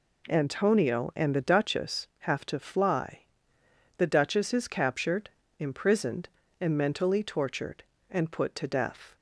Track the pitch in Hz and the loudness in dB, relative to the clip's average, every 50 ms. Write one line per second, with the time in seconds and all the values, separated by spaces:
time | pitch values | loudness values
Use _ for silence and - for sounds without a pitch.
0 | _ _ _ _ _ - - 165 147 143 - - 208 208 226 214 170 127 117 117 | _ _ _ _ _ 0 0 2 2 0 -2 0 2 4 4 4 4 4 2 0
1 | 131 - _ - 160 143 135 139 131 - 175 208 214 - - - - - - - | -2 -4 _ -2 0 0 0 0 4 4 4 4 4 2 -4 -4 -4 -4 -8 -8
2 | - _ _ _ - - 147 139 - - - 139 - - - 185 196 196 160 127 | -10 _ _ _ -4 -2 -2 -2 -2 -6 -8 -8 -8 -4 -2 0 2 2 0 0
3 | - - - - _ _ _ _ _ _ _ _ _ _ _ _ _ _ _ - | -4 -6 -12 -20 _ _ _ _ _ _ _ _ _ _ _ _ _ _ _ -2
4 | - 147 - 151 143 - - 208 202 - - 247 233 - - 196 147 131 - - | 0 4 4 4 4 4 0 -2 0 0 -2 -2 -2 -4 -2 0 0 0 0 -2
5 | - - 170 208 - - _ _ _ _ _ _ 151 143 131 - - 190 214 208 | -2 -2 -2 -4 -6 -10 _ _ _ _ _ _ -8 -8 -6 0 2 2 4 4
6 | - 123 113 180 175 - _ _ _ _ _ _ 180 165 156 147 143 143 147 - | 2 -4 -4 -6 -8 -10 _ _ _ _ _ _ 0 0 2 2 2 0 0 0
7 | 185 185 190 214 214 - - 165 143 131 - - - - - - - _ _ _ | 0 2 2 0 -2 -2 -2 -2 -2 -2 -4 -6 -8 -8 -10 -14 -20 _ _ _
8 | _ _ - 185 165 160 - - 135 - _ - - 131 - 135 120 - - - | _ _ -2 -2 -2 -2 -2 -2 -4 -2 _ -6 -6 -2 0 0 0 -2 -4 -12
9 | - - - _ | -20 -20 -20 _